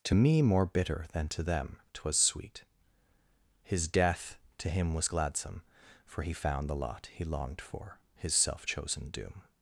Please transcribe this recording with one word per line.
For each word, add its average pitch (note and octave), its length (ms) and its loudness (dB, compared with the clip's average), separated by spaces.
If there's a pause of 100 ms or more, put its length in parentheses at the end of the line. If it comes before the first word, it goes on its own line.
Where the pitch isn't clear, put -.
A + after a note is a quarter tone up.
To - 100 4
me D3+ 280 8
more F#2+ 240 6
bitter D#2+ 460 -2
than D#2 180 -2
to - 140 -4
them D#2 360 -2 (140)
'twas - 240 -4
sweet, - 460 0 (1000)
His E2+ 240 -2
death F2 500 2 (220)
to F2 100 -2
him E2+ 240 2
was D#2+ 140 0
gladsome, D#2 580 -2 (420)
for - 160 -8
he D#2+ 120 -4
found D2 360 -2
The D2 60 -2
lot B1 360 -6
he - 120 -8
longed D2 380 -6
for, - 380 -12 (160)
his D#2+ 180 -4
self - 320 0
chosen - 440 -6
doom. A1 340 -12 (180)